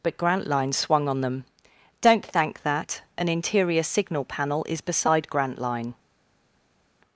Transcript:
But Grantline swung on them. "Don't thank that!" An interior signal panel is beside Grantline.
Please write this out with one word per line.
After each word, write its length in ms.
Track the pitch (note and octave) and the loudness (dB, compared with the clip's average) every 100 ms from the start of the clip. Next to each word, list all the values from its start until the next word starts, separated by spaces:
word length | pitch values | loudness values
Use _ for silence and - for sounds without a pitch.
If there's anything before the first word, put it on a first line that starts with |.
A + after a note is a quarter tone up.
But 140 | E3+ - | -2 0
Grantline 560 | F3 F#3+ - C#3 C3+ | 0 0 0 0 0
swung 340 | - - D#3 C#3+ | -2 2 2 2
on 140 | C3+ | 0
them. 240 | C3 C3 - _ _ _ _ _ | -2 -4 -10 _ _ _ _ _
"Don't 240 | A#3 A3+ | 4 4
thank 380 | - F3 D#3 - | 2 0 0 -2
that!" 400 | D3+ D3 - - - - | -2 -2 -4 -12 -12 -4
An 120 | E3+ | 0
interior 540 | E3 - G#3 F3+ E3 | 0 0 2 2 2
signal 420 | D#3+ - G3 D#3 | 2 -2 0 -4
panel 400 | C3 - C#3+ D3 - | -4 -4 -2 -2 -2
is 140 | D#3+ | -6
beside 480 | - E3+ D#3+ D#3+ - | -4 0 2 2 2
Grantline. 640 | D3 C3+ B2 B2 A#2+ A#2 - _ _ _ _ _ _ _ _ _ _ _ | -2 -2 -4 -4 -4 -6 -12 _ _ _ _ _ _ _ _ _ _ _